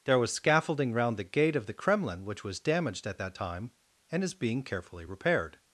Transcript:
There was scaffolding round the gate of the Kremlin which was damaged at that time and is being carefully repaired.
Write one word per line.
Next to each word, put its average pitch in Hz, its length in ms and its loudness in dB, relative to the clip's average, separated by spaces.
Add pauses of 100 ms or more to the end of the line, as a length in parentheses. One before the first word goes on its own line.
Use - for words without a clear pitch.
There 131 140 6
was 117 140 2
scaffolding 147 600 2
round 120 240 2
the 104 60 -6
gate 147 320 2
of 107 120 -2
the 110 80 -8
Kremlin 123 500 0
which 101 180 -6
was 95 160 -6
damaged 151 460 0
at 101 140 -6
that 95 200 -6
time 104 360 -6 (400)
and 180 120 0
is 185 120 -4
being 123 280 0
carefully 87 420 -6
repaired. 95 560 -2 (160)